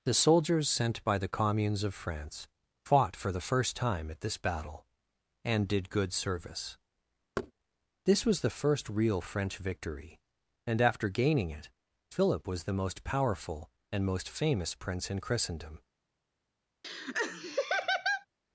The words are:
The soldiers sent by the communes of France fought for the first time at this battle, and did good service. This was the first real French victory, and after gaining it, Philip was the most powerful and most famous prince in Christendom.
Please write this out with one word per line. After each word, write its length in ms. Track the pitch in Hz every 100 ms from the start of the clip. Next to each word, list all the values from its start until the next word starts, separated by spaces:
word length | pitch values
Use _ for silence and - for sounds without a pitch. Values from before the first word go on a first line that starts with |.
The 120 | -
soldiers 520 | 117 151 170 156 165 147
sent 360 | - 117 110
by 160 | - 101
the 80 | 95
communes 560 | - 107 107 104 101
of 100 | 104
France 540 | - - 78 76 - - _ _ _
fought 320 | - 143 104
for 160 | - 101
the 160 | 90
first 300 | - 127 120
time 340 | - 123 87 80
at 120 | 80
this 160 | 110 -
battle, 480 | 98 82 78 - _ _ _ _ _ _
and 240 | 120 110 98
did 220 | 101 87
good 240 | 107 95
service. 640 | - - 87 - - - - _ _ _ _ _ - - _ _ _ _ _
This 200 | - 202
was 160 | 233 190
the 100 | 110
first 380 | - 147 143 -
real 320 | 104 110 95
French 380 | - 104 95 -
victory, 640 | 90 90 85 73 80 - _ _ _ _
and 160 | - 113
after 280 | 120 - 104
gaining 420 | 95 131 151 85
it, 200 | 73 - _ _ _ _
Philip 380 | - 190 95 -
was 160 | 90
the 100 | -
most 300 | 95 95 -
powerful 640 | - 139 131 95 - 80 80 _ _
and 160 | 101 98
most 220 | 92 -
famous 480 | - 156 113 80 -
prince 340 | - 90 -
in 80 | 98
Christendom. 640 | - 120 - 82 76 76 _ _ _ _ _ _ _ _ _ _ - - - 466 - - - - - 784 740 740 740 784 _ _ _